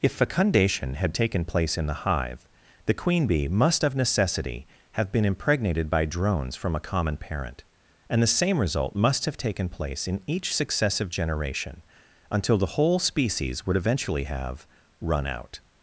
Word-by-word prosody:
If -, -, +3 dB
fecundation 95 Hz, -, +2 dB
had 85 Hz, +2 st, -1 dB
taken 110 Hz, -5 st, 0 dB
place 85 Hz, -2 st, 0 dB
in 80 Hz, -, -1 dB
the 75 Hz, 0 st, -4 dB
hive, 65 Hz, -10 st, -2 dB, 0.4 s
the -, -, +4 dB
queen 175 Hz, -5 st, +1 dB
bee 75 Hz, -, +1 dB
must 125 Hz, -, +4 dB
of 140 Hz, -2 st, +2 dB
necessity, 100 Hz, -, +1 dB, 0.3 s
have 110 Hz, -3 st, -2 dB
been 110 Hz, -3 st, +3 dB
impregnated 95 Hz, -, +1 dB
by 80 Hz, -1 st, +3 dB
drones 85 Hz, -5 st, -1 dB
from 80 Hz, -, -3 dB
a 75 Hz, -, -2 dB
common 85 Hz, -6 st, -2 dB
parent, 70 Hz, -7 st, -9 dB, 0.4 s
and 115 Hz, 0 st, +3 dB
the -, -, +4 dB
same 175 Hz, -, +4 dB
result 75 Hz, -, -1 dB
must 120 Hz, +9 st, +3 dB
have 155 Hz, -, -3 dB
taken 100 Hz, -6 st, -3 dB
place 75 Hz, -2 st, -6 dB
in 95 Hz, +2 st, -3 dB
each 175 Hz, +5 st, -2 dB
successive 110 Hz, -, +1 dB
generation, 80 Hz, -6 st, -4 dB, 0.5 s
until 105 Hz, +2 st, +3 dB
the 95 Hz, -1 st, -1 dB
whole 165 Hz, +5 st, +4 dB
species 100 Hz, -, 0 dB
would 95 Hz, +1 st, +2 dB
eventually 95 Hz, -, 0 dB
have 65 Hz, -3 st, -7 dB, 0.3 s
"run 75 Hz, -4 st, -1 dB
out." 65 Hz, -2 st, -8 dB
90 Hz, 165 wpm, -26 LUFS, 75-115 Hz, 0.5 s, the